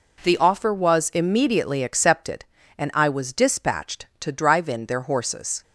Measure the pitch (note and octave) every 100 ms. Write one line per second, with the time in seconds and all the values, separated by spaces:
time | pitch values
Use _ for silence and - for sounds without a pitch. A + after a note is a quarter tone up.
0 | _ _ F3+ F3 E3+ G3 A3 G3 F3 E3
1 | - F3 F3 G#3+ C#4 G3+ A2+ C#3 B2 -
2 | F3 D#3+ - D#2+ - _ _ - D3 -
3 | D3+ C#3 C3 C3 C4 - D3 F2 - -
4 | - _ - C3+ D3+ E3 D#3+ A#2 A2+ B2+
5 | B2+ C3+ - - - - _